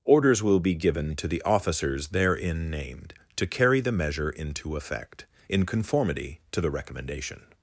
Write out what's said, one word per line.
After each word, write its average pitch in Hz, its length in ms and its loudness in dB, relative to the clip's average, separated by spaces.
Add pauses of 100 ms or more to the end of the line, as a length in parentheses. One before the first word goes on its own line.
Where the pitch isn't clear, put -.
Orders 135 380 6
will 101 180 4
be 90 140 2
given 80 440 0
to - 100 -6
the 80 160 -2
officers 78 640 0
therein 85 640 0
named 67 420 -10 (220)
to - 100 0
carry 127 360 2
the 123 100 -2
measure 76 400 -2
into 76 440 -6
effect, - 520 -10 (220)
in 95 180 2
conformity 107 720 -2 (120)
to - 80 -2
the 80 100 0
recommendation. 69 760 -10 (140)